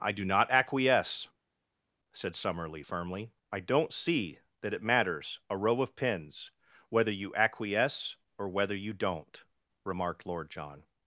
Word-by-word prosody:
"I -, -, +2 dB
do 100 Hz, -1 st, -5 dB
not 95 Hz, +1 st, +5 dB
acquiesce," 130 Hz, 0 st, +4 dB, 0.8 s
said -, -, -6 dB
Summerlee 80 Hz, -2 st, -4 dB
firmly. 90 Hz, +8 st, -7 dB, 0.2 s
"I 100 Hz, -, -4 dB
don't 135 Hz, -, +2 dB
see 95 Hz, -, +1 dB, 0.2 s
that -, -, -4 dB
it -, -, -3 dB
matters -, -, +2 dB
a -, -, -1 dB
row 115 Hz, +6 st, +3 dB
of 130 Hz, -, -4 dB
pins 95 Hz, -, -3 dB, 0.4 s
whether 115 Hz, -1 st, +3 dB
you 100 Hz, -1 st, -6 dB
acquiesce 110 Hz, -1 st, +2 dB, 0.2 s
or 100 Hz, -, -4 dB
whether 100 Hz, +2 st, 0 dB
you 105 Hz, +3 st, -6 dB
don't," 90 Hz, -5 st, -4 dB, 0.4 s
remarked 90 Hz, -3 st, -4 dB
Lord 85 Hz, -3 st, -6 dB
John. 75 Hz, -1 st, -12 dB
100 Hz, 145 wpm, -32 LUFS, 85-115 Hz, 0.8 s, not